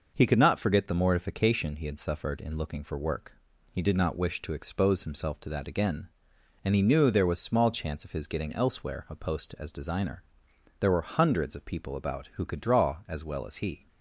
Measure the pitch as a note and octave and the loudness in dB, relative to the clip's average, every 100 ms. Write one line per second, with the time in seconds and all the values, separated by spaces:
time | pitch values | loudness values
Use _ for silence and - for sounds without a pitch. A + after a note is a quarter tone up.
0 | _ - A#2+ A#2 D3+ F#2+ G#2+ G2+ - F2 | _ 2 4 8 6 4 4 2 2 2
1 | F#2 F2 - - A2+ A2+ D#2 D2 D2+ C#2+ | 4 2 0 0 2 2 -4 -6 -8 -6
2 | - D2+ C#2+ C#2+ D#2 D#2 D#2 D2 D2 D2 | -4 -4 -4 -6 -6 -6 -4 -8 -8 -4
3 | D#2 D2 - _ _ _ _ - F2 F#2 | -4 -4 -8 _ _ _ _ -2 0 2
4 | F2 - F2 - - D2+ - - G2 F#2 | 0 0 -2 -2 -8 -6 -6 2 2 2
5 | D#2 C#2+ D#2+ D2 - D2+ C#2 D2+ G#2 D2+ | 0 -2 -4 -6 -6 -6 -4 -2 -2 -2
6 | F2 _ _ _ _ _ G2 G2+ G2 D#3 | -10 _ _ _ _ _ 0 4 6 6
7 | C#3 G2+ F2+ E2+ - A2+ A#2 - D#2 D2 | 6 6 4 2 0 2 2 0 -6 -6
8 | - E2 C#2+ D#2+ D#2 C#2 B2+ - C#2+ C2 | -6 -6 -4 -4 -4 -2 -2 -2 -6 -8
9 | - D#2+ - D#2 - - D2+ - D2 F2+ | -10 -8 -6 -4 -6 -10 -10 -8 -4 -2
10 | F2+ - _ _ _ _ _ _ G2+ F2 | -4 -6 _ _ _ _ _ _ 2 2
11 | - - E3+ F#2 C#2+ C#2+ - E2+ - C#2 | 0 0 2 2 -2 -8 -8 -8 -6 -6
12 | C#2+ C#2 - - - D2 A2+ B2 D#2 D2 | -6 -6 -10 -8 -6 -4 2 4 4 0
13 | - D#2 D#2 C#2+ G#1 - G2+ - _ _ | -8 -8 -6 -6 -6 -6 -6 -8 _ _